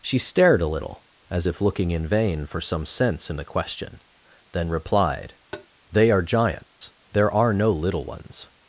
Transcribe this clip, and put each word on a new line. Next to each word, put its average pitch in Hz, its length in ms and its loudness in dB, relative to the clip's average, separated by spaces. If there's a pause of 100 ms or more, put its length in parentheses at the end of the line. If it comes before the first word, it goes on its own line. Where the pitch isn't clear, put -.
She - 160 -2
stared 160 440 4
a 82 60 0
little, 76 360 -6 (260)
as 87 180 -2
if 85 160 -2
looking 95 300 0
in 80 160 -2
vain 92 400 0
for - 140 -8
some 80 240 -4
sense - 440 -2
in 78 80 -6
the 71 60 -8
question, - 580 -6 (520)
then 85 160 -2
replied, 82 640 0 (580)
"They 110 200 4
are 95 100 4
giants; 107 680 -2 (220)
there 104 180 2
are 110 220 4
no 104 180 2
little 82 320 -2
ones." - 460 -12 (180)